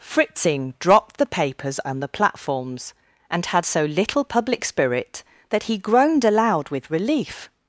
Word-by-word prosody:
Fritzing 155 - 0
dropped 215 +6 +4
the 285 - +3
papers 135 - -4
on 135 -1 -5
the 140 - -4
platforms, 130 - -3 0.4
and 175 +1 -2
had 175 -2 +1
so 160 -2 0
little 195 - 0
public 240 -1 -1
spirit 125 -1 -2 0.3
that 210 -1 0
he 225 -1 -2
groaned 255 +8 +3
aloud 215 -8 +3
with 140 0 -7
relief. 205 - -2
180 Hz, 150 wpm, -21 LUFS, 140-225 Hz, 0.4 s, dropped